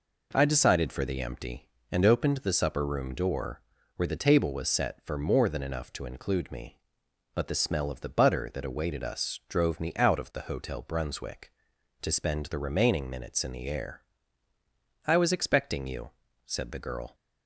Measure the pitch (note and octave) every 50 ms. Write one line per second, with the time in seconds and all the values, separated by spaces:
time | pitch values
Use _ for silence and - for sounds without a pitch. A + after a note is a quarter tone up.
0 | _ _ _ _ _ _ - - D3 D3 D3+ C#3+ - B2 F#2 E2 E2 C#2 - -
1 | C#2 B1+ C2+ C2 B1 A#1+ B1 - - B1 B1 - _ _ _ _ _ _ F2 F2+
2 | F2+ G#2+ A#2+ A#2 - C#3+ C#3+ C#3 - G2 F2 - F2+ D#2 - D2 D2 C#2+ C#2+ C#2
3 | C2 C2 C2 - F2+ F#2 D#2 C2 - A1+ A1+ - _ _ _ _ _ _ _ -
4 | F2+ C#2+ D#2+ - - C#3+ D3+ C#3 G2 D2 C2+ C2+ C2 - - - D2 B1 - _
5 | _ - D2+ C#2+ D2 E2+ A2 C3+ A#2+ F#2 D2 C#2+ C#2 C2+ C2 B1+ B1 - - -
6 | C#2 B1 B1 - - - G2 F2+ D2+ - - A#1 A1+ - - _ _ _ _ _
7 | _ _ _ _ _ _ _ E2+ D#2+ - - - - - F2 D2+ D2 D2 C#2 -
8 | - C#2 - - B2+ C#3 F2+ C2 A1+ A1 - C2+ C2+ C2+ B1+ C#2+ D#2+ E2+ D2 C2+
9 | A#1+ A1+ G#1+ - - - - - _ _ - F2+ E2+ E2 D#2+ - E2 E2+ - -
10 | B2 A2+ E2 C#2+ - - - - - - D2+ B1 - - C2+ A#1+ A#1 - E2 E2
11 | D#2 D2 C#2 - A1+ - - - - - _ _ _ _ _ _ _ _ _ _
12 | - F2 F2 - - D#2 D2+ D2+ D2 - - D2 C#2 C#2 D2 F#2 A2+ B2 G2 D2
13 | C2+ C2 C2 B1+ A#1+ G#1+ - - - C2 B1+ B1 B1+ C#2 D2 C2+ G#1+ - - -
14 | _ _ _ _ _ _ _ _ _ _ _ _ _ _ _ _ _ _ _ _
15 | _ - E3 F3+ F3 E3 F3+ - - - - C#3 - - - C#2+ C2 C2 B1+ A#1+
16 | A1+ - _ _ _ _ _ _ _ - - - C2 A#1 C#2 C#2 C2+ C2 B1 A#1
17 | A#1+ - _ _ _ _ _ _ _